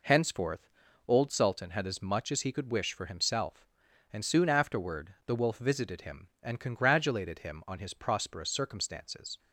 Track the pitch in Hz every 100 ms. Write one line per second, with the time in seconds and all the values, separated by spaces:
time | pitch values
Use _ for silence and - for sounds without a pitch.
0 | - 147 165 - 85 82 _ _ _ _
1 | - 123 143 - 107 - 90 98 92 92
2 | 95 101 - 139 135 147 131 113 - -
3 | 92 92 - 117 80 - _ _ _ _
4 | _ 107 - 160 175 143 147 113 90 78
5 | 87 - - 120 117 110 120 139 113 90
6 | - 71 - _ 120 120 131 117 127 156
7 | 151 113 87 80 85 78 - 95 98 -
8 | - 107 - 95 - - 139 101 - 80
9 | - - - - _